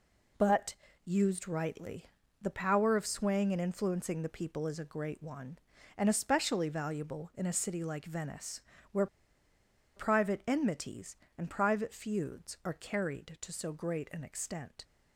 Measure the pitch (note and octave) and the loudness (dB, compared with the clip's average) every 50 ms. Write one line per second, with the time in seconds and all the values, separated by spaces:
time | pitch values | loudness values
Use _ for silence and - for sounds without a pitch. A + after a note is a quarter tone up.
0 | _ _ _ _ _ _ _ _ G3+ G3+ G3+ - - - - _ - - _ _ | _ _ _ _ _ _ _ _ 6 6 6 6 4 -4 -12 _ -20 -20 _ _
1 | _ F3+ F3 G3 G3+ G3 F#3 F#3 - F#3+ E3 D#3+ D#3+ D#3+ - - E3+ - - E3+ | _ 0 4 4 4 4 4 0 -4 -4 -2 0 0 -2 -4 -6 -10 -10 -10 -10
2 | - - _ _ _ _ _ _ - F#3+ - - F#3+ F#3+ G3 G3+ G#3+ A3 A3 G#3 | -14 -18 _ _ _ _ _ _ -4 -4 -4 0 2 4 6 6 6 6 4 4
3 | F#3+ - - - G#3 G3+ G3 G3 G3+ G3 F#3+ F3 F3 F3+ F3+ - G#3+ F#3+ F3+ F3+ | 2 -2 -4 0 2 2 4 4 4 2 2 2 0 -2 0 0 0 0 0 0
4 | - - E3+ D#3+ D#3+ D#3+ - - F3 D#3 - D3 D#3 D#3+ D3+ E3+ D#3 D3 - D#3 | -2 -2 -2 -2 -2 -4 -4 -4 -6 -4 -4 -4 -4 -2 -4 -4 -8 -8 -6 -4
5 | D3+ D#3 D3 - D3+ D#3+ C#3+ C#3 C3 B2+ E3+ - _ _ _ - - - - - | -4 -4 -6 -8 -10 -12 -10 -10 -12 -12 -14 -16 _ _ _ -20 -20 -18 -4 2
6 | G3+ G#3 G#3+ - - - C4 D#4 - - B3+ F#3 E3 D#3 D3+ E3 C#3+ D3+ D#3 D3 | 4 4 4 2 4 4 2 4 4 2 2 2 2 0 0 -2 -2 -2 -4 -4
7 | D3+ D3+ - D#3 D#3+ E3+ _ - F3+ F3+ E3+ - - G3+ F3 E3+ E3 D#3+ D#3 D3+ | -6 -6 -8 -8 -8 -10 _ -4 -2 0 0 0 -2 -2 -2 -4 -4 -4 -4 -6
8 | - E3+ D#3+ E3+ D#3 C#3 - - - - - - _ - - - - - - G3+ | -8 -6 -6 -6 -6 -6 -8 -10 -10 -10 -12 -12 _ -20 -20 -20 -20 -2 2 2
9 | G3 G3 _ _ _ _ _ _ _ _ _ _ _ _ _ _ _ _ _ - | 2 2 _ _ _ _ _ _ _ _ _ _ _ _ _ _ _ _ _ -4
10 | - - G#3+ A3 G#3 F#3+ G3 F#3+ - - C4 D#4 D4+ G#3 D3+ - - C3 - - | 2 4 6 6 6 4 2 0 2 0 2 4 4 2 0 0 -6 -10 -10 -10
11 | F#2+ - - _ - _ _ - E3+ E3 - - G3+ G#3 G#3+ G#3 A3 - - - | -12 -14 -16 _ -20 _ _ -8 -6 -6 0 2 4 4 4 2 0 -6 -8 -10
12 | - A3 G#3+ G3+ D3+ - - - - - - _ _ - D3+ _ - - - G#3 | -6 -2 -2 -2 -2 -2 -6 -10 -12 -14 -14 _ _ -6 -6 _ -8 -4 -2 -2
13 | F#3+ D#3+ C#3 - - - D#3+ - - - E3+ - - D#3+ D3+ D3+ - E3+ E3+ D#3 | -2 -2 -4 -6 -10 -14 -14 -14 -12 -10 -10 -6 -6 -6 -6 -4 -4 -2 -2 -2
14 | D3 - - E3 C#3 - - - - - F3+ E3 C3+ - _ - - _ _ _ | -4 -6 -8 -10 -10 -10 -8 -10 -8 -6 -8 -8 -10 -12 _ -18 -20 _ _ _
15 | _ _ _ | _ _ _